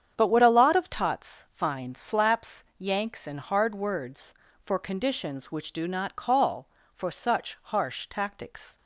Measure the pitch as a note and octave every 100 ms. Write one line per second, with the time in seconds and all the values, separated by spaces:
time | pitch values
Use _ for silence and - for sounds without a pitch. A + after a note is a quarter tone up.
0 | _ - G#3+ A3+ A#3+ A#3 C#4 F4+ - -
1 | F3+ - - - - _ E3 C3+ B2+ B2+
2 | - G#3+ G#3+ A3+ - - _ _ F#3+ G3
3 | A3+ - - C#3+ - G3+ A3 G3+ G#3 F#3
4 | B2+ - - _ _ _ - F#3+ - F#3+
5 | C4 C4 D#3 C#3 - D#3 - E3 E3+ F#3
6 | G3 - - C4 F#3 G#2+ C#3 _ _ _
7 | F3+ - A#3+ G#3 - - - G#3 C#3 -
8 | - - G3+ - - - - -